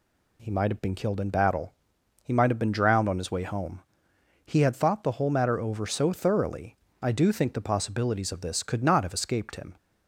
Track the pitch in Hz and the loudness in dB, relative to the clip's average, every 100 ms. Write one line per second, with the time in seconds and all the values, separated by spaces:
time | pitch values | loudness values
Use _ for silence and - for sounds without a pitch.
0 | _ _ _ _ 110 95 104 107 98 95 | _ _ _ _ -4 0 0 0 -4 -2
1 | 110 101 101 95 98 92 76 _ _ _ | -4 -2 -2 2 2 2 -8 _ _ _
2 | _ _ - 123 123 117 113 107 104 113 | _ _ -2 2 4 2 -2 4 6 6
3 | 107 92 92 92 90 101 85 92 _ _ | 4 -2 -2 -4 -4 -6 -6 -10 _ _
4 | _ _ _ _ - 156 139 123 156 208 | _ _ _ _ -2 2 2 4 0 2
5 | 143 - 143 143 123 117 110 107 104 - | -4 -2 0 2 2 0 -2 -4 -6 0
6 | 151 185 180 208 87 71 92 _ _ _ | 0 2 0 0 -2 -6 -14 _ _ _
7 | 123 110 185 208 127 127 107 101 - 104 | -2 2 2 2 -2 -2 -2 -2 -2 -4
8 | 120 101 95 92 87 - - 120 135 175 | -2 -2 -4 -6 -6 -6 -4 0 2 2
9 | 95 - - 120 104 - 92 90 _ _ | 0 -6 -2 -4 -4 -12 -14 -18 _ _